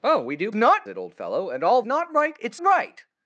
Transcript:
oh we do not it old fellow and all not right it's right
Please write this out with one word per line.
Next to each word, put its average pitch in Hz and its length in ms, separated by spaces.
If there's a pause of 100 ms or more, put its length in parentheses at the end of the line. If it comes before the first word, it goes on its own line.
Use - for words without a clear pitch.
oh 285 180
we 127 140
do 185 200
not 285 340
it - 80
old 92 180
fellow 123 360
and 131 120
all 233 220
not 311 300
right 302 260
it's 240 220
right 349 460 (180)